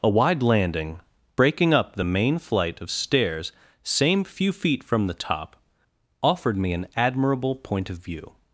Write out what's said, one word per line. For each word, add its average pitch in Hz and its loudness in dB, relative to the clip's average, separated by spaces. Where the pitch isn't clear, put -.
A 107 4
wide 131 2
landing, 85 0
breaking 156 4
up 131 0
the 95 -2
main 101 2
flight 87 -2
of 95 -12
stairs 85 -2
same 185 0
few 190 -4
feet 156 -2
from 107 0
the 87 -4
top, - -6
offered 135 0
me 92 0
an 87 -4
admirable 131 0
point 95 -4
of 90 -8
view. 85 -10